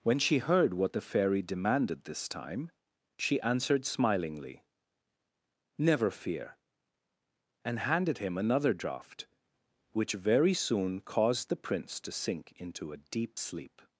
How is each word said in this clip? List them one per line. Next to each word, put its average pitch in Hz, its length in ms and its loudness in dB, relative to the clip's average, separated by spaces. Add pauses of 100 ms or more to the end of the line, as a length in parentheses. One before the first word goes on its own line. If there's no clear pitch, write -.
When 120 140 4
she 143 220 2
heard 156 340 4
what 92 200 2
the 104 80 -2
Fairy 98 420 2
demanded 95 600 0
this - 240 -8
time, 87 420 -8 (480)
she - 240 0
answered 127 420 2
smilingly, 82 800 0 (1120)
'Never 147 340 4
fear,' 80 460 -6 (1080)
and 120 160 -2
handed 156 380 0
him 92 200 -2
another 123 340 2
draught, 78 540 -6 (680)
which 110 220 0
very 117 420 2
soon 95 460 0
caused 117 480 0
the 175 80 0
Prince - 440 -6
to - 120 -10
sink - 440 -6
into 82 360 -10
a 73 60 -12
deep 113 420 -6
sleep. - 420 -10 (200)